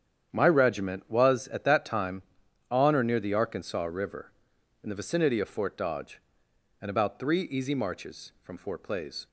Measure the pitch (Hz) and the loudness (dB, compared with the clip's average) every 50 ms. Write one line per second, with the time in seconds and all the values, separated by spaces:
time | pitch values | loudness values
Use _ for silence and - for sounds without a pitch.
0 | _ _ _ _ _ _ - 107 127 175 165 139 131 123 98 104 98 92 92 95 | _ _ _ _ _ _ 0 4 4 6 8 8 6 6 4 0 -4 -4 -4 -6
1 | - _ 110 117 127 135 131 120 - - - 127 - 139 147 151 - - 113 107 | -8 _ 2 6 6 6 6 2 -2 -8 -10 -2 2 2 2 2 2 -2 -2 -2
2 | 95 92 92 95 - _ _ _ _ _ _ _ _ _ 123 127 139 151 151 139 | -2 -2 -6 -8 -12 _ _ _ _ _ _ _ _ _ 0 2 4 4 4 2
3 | 120 117 120 117 98 101 98 107 113 - - 98 85 - - 98 85 85 85 92 | 2 2 0 0 0 0 0 0 0 -2 -4 -8 -8 -6 -6 -4 -4 -4 -4 -4
4 | 101 87 78 73 - - _ _ _ _ _ _ _ _ _ _ - 107 101 98 | -6 -6 -6 -12 -14 -16 _ _ _ _ _ _ _ _ _ _ -10 -8 -8 -8
5 | 101 - - 170 165 143 120 107 95 - - - 101 90 - - 98 85 78 71 | -6 -2 0 2 2 2 2 0 -2 -2 -2 -4 -4 -4 -2 -4 -4 -4 -4 -6
6 | 65 - - - _ _ _ _ _ _ _ _ _ _ _ _ 107 101 95 110 | -8 -12 -18 -20 _ _ _ _ _ _ _ _ _ _ _ _ -10 -2 0 0
7 | 104 98 - - 127 139 160 185 180 - 135 131 131 131 147 131 110 92 82 - | 0 0 -2 -4 -2 0 0 0 -2 -2 -4 -4 -2 -2 -2 -2 -2 -2 -4 -6
8 | - 80 - - - - _ _ _ - 90 85 - 101 90 78 - - 107 92 | -10 -14 -14 -14 -20 -20 _ _ _ -14 -14 -10 -8 -8 -8 -8 -6 -4 -4 -4
9 | 78 69 - - - _ | -4 -6 -10 -12 -12 _